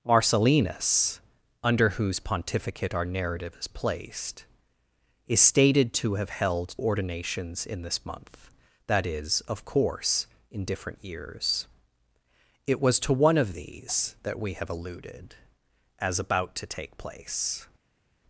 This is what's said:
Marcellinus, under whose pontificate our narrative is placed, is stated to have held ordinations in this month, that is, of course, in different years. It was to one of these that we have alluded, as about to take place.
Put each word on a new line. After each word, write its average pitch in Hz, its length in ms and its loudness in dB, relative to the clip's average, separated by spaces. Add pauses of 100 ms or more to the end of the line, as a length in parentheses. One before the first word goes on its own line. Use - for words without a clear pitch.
Marcellinus, 117 1120 4 (440)
under 117 260 4
whose 98 300 -2
pontificate - 760 -4
our 87 100 0
narrative 87 540 -4
is - 80 -8
placed, - 800 -6 (800)
is 120 120 2
stated 139 540 6
to 104 220 0
have 98 160 -4
held 87 440 -2
ordinations 90 920 -2
in 90 160 -6
this - 200 -6
month, - 460 -14 (380)
that 98 180 2
is, 78 360 -2
of - 240 -6
course, - 600 0 (240)
in 98 160 -6
different - 380 -6
years. - 640 -6 (1000)
It 135 160 2
was 127 200 4
to 139 120 2
one 151 240 6
of 107 160 2
these - 680 -6
that - 160 -4
we 98 140 -4
have 90 180 -6
alluded, 85 640 -10 (640)
as 92 180 0
about 92 380 -2
to - 100 -8
take - 320 -10
place. - 720 -8 (600)